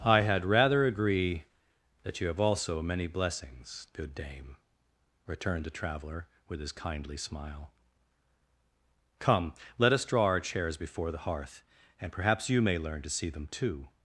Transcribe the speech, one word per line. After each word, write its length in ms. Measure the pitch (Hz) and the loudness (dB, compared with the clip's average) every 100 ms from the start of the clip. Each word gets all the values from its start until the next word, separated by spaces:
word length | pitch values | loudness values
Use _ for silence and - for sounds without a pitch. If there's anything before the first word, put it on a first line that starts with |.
"I 180 | 117 110 | 8 6
had 240 | 104 95 | 6 2
rather 380 | 92 107 135 143 | 4 6 6 6
agree 600 | 135 101 107 95 90 82 - _ _ _ _ _ | 2 2 2 4 2 -2 -8 _ _ _ _ _
that 180 | - - | -10 -4
you 60 | 87 | -2
have 120 | 82 | 2
also 400 | 104 101 - 80 | 2 2 -2 -4
many 260 | 85 90 87 | -2 -2 -2
blessings, 800 | 87 90 - - 64 - - - | -2 -2 -2 -12 -16 -16 -16 -14
good 220 | - 76 | -10 -10
dame," 420 | 71 71 67 67 69 _ _ _ _ _ _ - | -8 -10 -12 -16 -18 _ _ _ _ _ _ -12
returned 400 | 85 101 87 80 | -6 -2 -2 -4
the 40 | |
Traveler, 560 | - 85 76 78 82 82 _ _ | -6 -6 -6 -8 -10 -12 _ _
with 100 | 80 | -8
his 140 | 71 | -8
kindly 460 | - 87 76 71 73 | -8 -6 -6 -8 -10
smile. 560 | - 76 76 73 73 _ _ _ _ _ _ _ _ _ _ _ _ _ _ _ | -8 -8 -10 -12 -14 _ _ _ _ _ _ _ _ _ _ _ _ _ _ _
"Come, 340 | - 104 85 - - - | 4 4 2 -8 -18 4
let 160 | 120 | 4
us 140 | 131 - | 4 2
draw 180 | 123 | 4
our 160 | 101 92 | 4 2
chairs 380 | - 98 82 78 | 0 -4 -4 -4
before 340 | 80 - 82 | -8 -4 -4
the 60 | 82 | -4
hearth, 440 | - 78 69 - _ _ _ _ | -4 -6 -6 -16 _ _ _ _
and 120 | 90 | -10
perhaps 360 | 92 101 110 - | 0 2 2 2
you 140 | 123 | 2
may 160 | 110 85 | 4 2
learn 240 | 78 76 | -2 -6
to 80 | 76 | -6
see 180 | - 85 | -6 -6
them 180 | 76 73 | -6 -10
too. 440 | - 123 73 67 _ | -4 -4 -4 -12 _